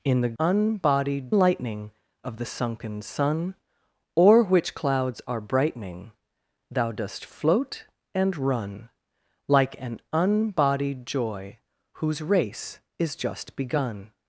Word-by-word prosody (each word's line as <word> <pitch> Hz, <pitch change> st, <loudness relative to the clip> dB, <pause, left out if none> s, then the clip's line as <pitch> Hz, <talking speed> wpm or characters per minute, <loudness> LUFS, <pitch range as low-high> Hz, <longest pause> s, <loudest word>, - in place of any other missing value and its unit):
"In 130 Hz, -3 st, +3 dB
the 120 Hz, -1 st, -1 dB
unbodied 155 Hz, -, +1 dB
lightning 120 Hz, -, +2 dB, 0.3 s
Of 115 Hz, -3 st, -8 dB
the 120 Hz, -, -5 dB
sunken 115 Hz, -3 st, -5 dB
sun 155 Hz, -, -1 dB, 0.6 s
O'er 210 Hz, +6 st, +10 dB
which 185 Hz, -5 st, +2 dB
clouds 130 Hz, -5 st, -1 dB
are 120 Hz, -3 st, -3 dB
brightening, 110 Hz, -, -2 dB, 0.6 s
Thou 120 Hz, -3 st, 0 dB
dost 105 Hz, -2 st, -7 dB
float 205 Hz, -, 0 dB, 0.3 s
and 190 Hz, -1 st, +1 dB
run, 115 Hz, -6 st, -3 dB, 0.6 s
Like 135 Hz, -1 st, +4 dB
an 120 Hz, -4 st, -8 dB
unbodied 155 Hz, -, +1 dB
joy 110 Hz, -5 st, -4 dB, 0.4 s
whose 155 Hz, 0 st, -2 dB
race 155 Hz, -, -1 dB, 0.2 s
is 165 Hz, -4 st, -2 dB
just -, -, -6 dB
begun. 120 Hz, -6 st, -3 dB
135 Hz, 115 wpm, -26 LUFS, 115-165 Hz, 0.6 s, O'er